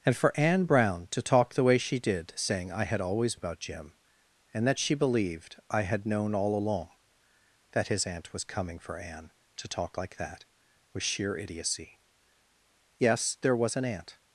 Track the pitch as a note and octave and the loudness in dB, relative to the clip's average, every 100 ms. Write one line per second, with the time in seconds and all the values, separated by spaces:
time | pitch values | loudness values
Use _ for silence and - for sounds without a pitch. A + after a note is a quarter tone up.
0 | - A#2+ D3+ - D#3 F#3 F3 C#3 G#2+ F2 | 2 4 2 4 2 4 4 6 6 0
1 | F2 - - C3 B2 - B2+ B2+ - C3 | -4 -6 4 4 4 4 4 4 2 -2
2 | A#2 F#2 D#2+ - - F#2+ F2+ F#2 G2+ G#2+ | 0 -2 -4 -6 -2 -2 -4 -4 -2 -2
3 | F2+ G#2+ A#2 - F2+ E2 - D#2 D2+ _ | 0 0 0 -2 -8 -8 -10 -12 -14 _
4 | _ _ _ _ _ A2 B2 C3+ - D3 | _ _ _ _ _ 0 0 0 -2 2
5 | C#3 A#2+ F#2+ D#2+ - - _ A2 F#2+ G#2+ | 2 2 0 -4 -12 -20 _ -2 0 -2
6 | G#2+ G#2 G#2+ G#2 G2+ G#2 G#2 G2+ E2+ _ | 0 -2 0 0 0 0 0 -2 -6 _
7 | _ _ _ _ _ _ _ A#2+ B2 G2+ | _ _ _ _ _ _ _ -2 0 -2
8 | G2 E2+ - F#2 - - F2 E2+ - E2+ | -2 -6 -10 -10 -8 -6 -6 -8 -10 -10
9 | F2 D#2+ D#2+ _ _ - - - F2 - | -10 -14 -16 _ _ -16 -10 -6 -6 -6
10 | F#2 - D#2+ E2 - _ _ _ _ G2+ | -10 -8 -10 -10 -20 _ _ _ _ -6
11 | - - G2+ F2 G2 E2 D#2+ - D#2+ _ | -4 -2 -4 -4 -8 -6 -6 -6 -10 _
12 | _ _ _ _ _ _ _ _ _ _ | _ _ _ _ _ _ _ _ _ _
13 | A#2+ A#2 - - C3+ A#2+ A#2 C3+ B2+ F#2 | 4 4 0 -2 2 2 2 0 -4 -6
14 | - - _ | -12 -20 _